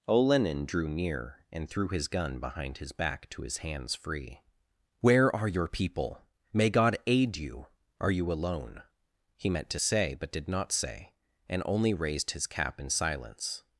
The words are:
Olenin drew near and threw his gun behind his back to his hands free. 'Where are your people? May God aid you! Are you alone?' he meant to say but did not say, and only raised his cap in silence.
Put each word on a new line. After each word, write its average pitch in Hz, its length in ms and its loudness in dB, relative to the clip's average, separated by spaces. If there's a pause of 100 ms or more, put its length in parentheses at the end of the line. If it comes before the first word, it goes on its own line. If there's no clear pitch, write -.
Olenin 113 580 4
drew 82 220 0
near 76 640 -4
and 78 180 -6
threw 101 180 -2
his 85 200 -2
gun 73 320 -4
behind 67 380 -6
his 73 140 -10
back - 400 -6
to - 100 -10
his - 160 -8
hands 71 380 -8
free. 73 460 -10 (580)
'Where 127 360 6
are 107 120 -2
your 87 200 0
people? - 560 -4 (300)
May 107 180 4
God 113 360 4
aid 123 300 2
you! 71 320 -10 (320)
Are 98 120 2
you 87 200 0
alone?' 80 500 -4 (540)
he - 140 -2
meant 85 200 -2
to - 100 -6
say 92 360 0
but 78 200 -8
did 80 160 -6
not 92 240 -2
say, - 420 -4 (340)
and 92 180 -2
only 110 260 4
raised 78 400 0
his - 140 -4
cap - 340 -4
in 69 100 -6
silence. - 760 -4 (160)